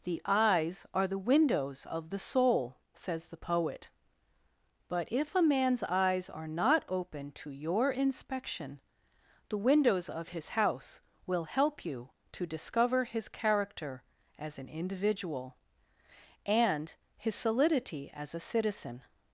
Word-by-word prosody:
The 175 -2 -3
eyes 195 -4 +3
are 190 0 +3
the 195 +1 -3
windows 195 - +3
of 165 0 -6
the 200 - -4
soul, 215 - +2 0.2
says 165 -2 -5
the 170 - -12
poet; 170 -1 -2 1.0
but 175 +1 -3
if 295 +8 -1
a 365 - +6
man's 260 -6 +4
eyes 185 0 +1
are 160 -2 -9
not 225 - +3
open 175 -6 -5
to 145 - -9
your 170 - +1
inspection, 265 0 -3 0.7
the 210 - -1
windows 245 - +4
of 165 +1 -7
his 165 -3 -7
house 220 -1 0 0.2
will 180 -3 -1
help 285 - +1
you 125 -2 -7 0.2
to 180 - -4
discover 235 +10 +1
his 225 -3 -5
character 200 - -1 0.3
as 150 -1 -8
an 135 -1 -10
individual, 175 -6 -3 0.9
and 205 -8 +2 0.2
his 225 -3 -2
solidity 240 - +1
as 150 +1 -9
a 170 - -5
citizen. 205 - -2
185 Hz, 135 wpm, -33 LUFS, 160-235 Hz, 1.0 s, a